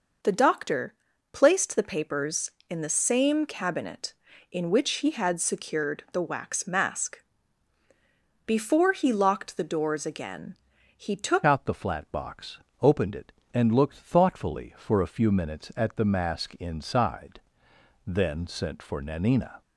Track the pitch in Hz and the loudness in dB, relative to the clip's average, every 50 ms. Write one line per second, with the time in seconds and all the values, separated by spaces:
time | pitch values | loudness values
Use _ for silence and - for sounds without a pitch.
0 | _ _ _ _ - 214 185 180 254 302 381 - - - - 123 120 220 _ _ | _ _ _ _ 0 0 4 6 4 4 4 2 -4 -4 -4 -4 -4 -8 _ _
1 | _ _ _ _ _ _ - - 277 294 370 381 - - - - 208 - - 156 | _ _ _ _ _ _ 2 6 6 6 6 4 0 -2 -2 -2 -2 -2 -6 -8
2 | 156 _ - 143 143 151 160 - - - _ _ - _ 180 165 156 151 - - | -6 _ -4 -4 -2 -2 -4 -6 -6 -8 _ _ -12 _ -6 -6 -4 -2 -2 -2
3 | - - 240 247 269 285 302 302 302 - - - 185 180 160 147 113 87 85 _ | 0 2 2 4 4 4 2 2 0 -2 -4 -4 -4 -2 -2 -4 -6 -6 -10 _
4 | - - _ _ _ _ - - _ _ - 180 175 170 180 262 285 - - - | -12 -12 _ _ _ _ -20 -20 _ _ -6 -4 -2 2 2 2 2 2 -4 0
5 | - 294 311 233 196 180 180 170 - - - - - - - 156 151 143 151 - | -2 -2 -2 0 -2 -2 0 0 -2 -4 -4 -4 -6 -6 -4 -4 -2 -4 -6 -8
6 | - _ - 180 175 151 151 120 123 _ - - - - 175 190 165 98 - - | -12 _ -4 -4 -4 -4 -6 -8 -8 _ -8 -8 -6 -2 0 0 0 0 -2 -6
7 | - - - - _ _ _ _ _ _ _ _ _ _ _ _ _ _ _ _ | -8 -8 -10 -18 _ _ _ _ _ _ _ _ _ _ _ _ _ _ _ _
8 | _ _ _ _ _ _ _ _ _ - 220 220 - - 311 311 359 381 392 - | _ _ _ _ _ _ _ _ _ -2 -2 -2 2 2 4 6 6 4 4 2
9 | - 262 226 196 196 190 196 - - - - - 175 151 170 156 151 156 151 151 | 0 0 2 4 2 2 2 0 -6 -10 -6 -6 -6 -4 -2 -2 0 -2 -2 -2
10 | - 160 151 - 131 98 92 80 82 - 185 _ _ _ _ _ _ _ _ _ | -4 -8 -8 -8 -10 -10 -10 -12 -12 -14 -16 _ _ _ _ _ _ _ _ _
11 | - - 202 196 - - 339 381 - 151 143 131 _ - 95 - - 98 82 76 | -6 -6 -4 -4 0 0 0 4 4 4 4 4 _ -6 -6 -4 -4 -4 -4 -4
12 | 78 _ - 76 65 58 - - - - - - _ _ _ _ - 139 147 - | -6 _ -8 -6 -6 -8 -12 -14 -16 -18 -18 -18 _ _ _ _ 4 4 4 4
13 | 110 92 101 65 - - _ _ _ _ - 123 120 113 110 127 143 147 - - | 0 -2 -4 -8 -12 -16 _ _ _ _ 0 2 4 4 6 4 4 2 0 -18
14 | - - - 175 185 185 - - - 87 78 64 - - - - - - 113 98 | -14 2 4 4 4 4 2 -2 -6 -6 -4 -6 -10 -12 -18 -20 -2 2 2 2
15 | 87 - - - 110 107 98 92 85 78 80 78 - - - - 113 110 - - | 2 0 0 2 2 4 4 2 0 -2 -8 -10 -12 -12 -4 -4 -4 -2 0 0
16 | 110 104 98 92 87 85 82 - - - - - 87 85 80 78 71 - - 127 | 0 2 2 2 0 -2 -2 -4 -8 -12 -10 -10 -8 -6 -6 -6 -8 -2 0 2
17 | 117 90 - - - 71 _ - _ _ _ _ _ _ _ _ _ _ _ _ | 2 2 -2 -8 -16 -20 _ -20 _ _ _ _ _ _ _ _ _ _ _ _
18 | _ 98 87 101 92 80 76 82 87 - - - 98 78 76 - - - 87 73 | _ -4 0 0 2 0 0 -4 -6 -6 -6 -6 -6 -6 -6 -10 -10 -8 -8 -6
19 | 69 73 78 80 90 113 135 120 - - - - _ _ _ | -6 -6 -4 -2 2 2 2 2 0 -4 -12 -20 _ _ _